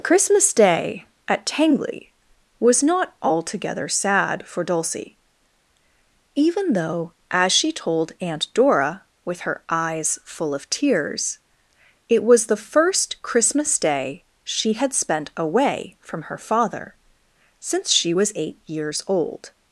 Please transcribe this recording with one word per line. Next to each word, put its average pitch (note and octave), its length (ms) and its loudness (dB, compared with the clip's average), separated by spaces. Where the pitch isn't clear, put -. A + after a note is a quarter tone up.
Christmas G4 500 4
Day E3+ 540 2
at G#3 180 -2
Tangley - 640 0
was A#3+ 220 4
not F4 400 0
altogether - 680 -4
sad F#3+ 600 0
for - 160 -6
Dulcie, - 540 -4
even E4+ 400 2
though, E3+ 400 -2
as F3+ 220 2
she D#4 200 2
told E3 480 -2
Aunt E3 360 -6
Dora G3 480 2
with F3 160 -8
her - 280 -6
eyes D#3+ 540 -2
full D3+ 320 -6
of - 140 -10
tears, - 680 -2
it A3 140 4
was A#3 240 6
the G#3+ 100 2
first - 640 0
Christmas - 560 0
Day C#3 480 -2
she - 300 -4
had C4 220 -2
spent D#3 420 -4
away F3 640 -2
from E3 240 -10
her - 140 -10
father - 580 -2
since - 300 -4
she - 240 2
was G3 240 0
eight D#3 320 -8
years D3+ 400 -6
old. - 440 -4